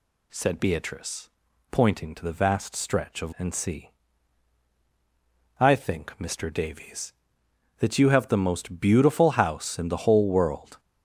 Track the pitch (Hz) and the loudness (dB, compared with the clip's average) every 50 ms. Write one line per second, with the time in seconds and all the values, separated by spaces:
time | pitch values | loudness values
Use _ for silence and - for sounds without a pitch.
0 | _ _ _ _ _ _ - - - 95 85 80 - 98 85 80 - - - - | _ _ _ _ _ _ -14 -4 -4 -4 -2 -2 -2 -2 -2 -2 -4 -10 -14 -12
1 | - - - - - _ _ _ _ _ _ _ _ _ - - 123 107 90 - | -12 -12 -12 -12 -16 _ _ _ _ _ _ _ _ _ 0 2 2 2 2 -2
2 | - 80 80 - - 85 78 - 98 98 98 98 - - - - - - - 90 | -8 -14 -12 -8 -8 -8 -2 0 0 0 0 -2 -4 -10 -10 -10 -6 -2 -2 -4
3 | - - _ - - 80 80 - 87 87 80 - - 95 80 73 - - _ _ | -4 -4 _ -10 -10 -10 -8 -8 -8 -6 -6 -6 -6 -6 -8 -10 -14 -20 _ _
4 | _ _ _ _ _ _ _ _ _ _ _ _ _ _ _ _ _ _ _ _ | _ _ _ _ _ _ _ _ _ _ _ _ _ _ _ _ _ _ _ _
5 | _ _ _ _ _ _ _ _ _ _ _ _ 127 139 143 123 - - 87 80 | _ _ _ _ _ _ _ _ _ _ _ _ 4 4 4 4 0 -6 -6 -6
6 | 73 - - _ 92 82 - - - 80 80 - 82 78 78 - - - - - | -10 -16 -10 _ -8 -8 -6 -6 -8 -6 -4 -4 -4 -4 -8 -14 -18 -16 -14 -14
7 | - - _ _ _ _ _ _ _ _ _ _ _ _ _ _ - 110 - - | -14 -14 _ _ _ _ _ _ _ _ _ _ _ _ _ _ -2 -2 2 4
8 | 139 139 139 131 113 - 117 101 95 92 87 85 - - 87 82 - 101 107 120 | 4 4 4 2 2 2 0 2 2 0 -2 -4 -6 -12 -10 -2 2 4 4 6
9 | 135 151 - - 170 160 127 120 101 85 76 - - - - - 87 87 87 85 | 6 4 4 4 2 2 4 2 0 0 -2 -6 -10 -10 -8 -6 -4 -4 -4 -2
10 | - 113 110 107 104 98 90 92 90 78 71 - - _ - _ _ _ _ _ | 2 4 4 4 4 4 2 2 2 2 -2 -6 -12 _ -20 _ _ _ _ _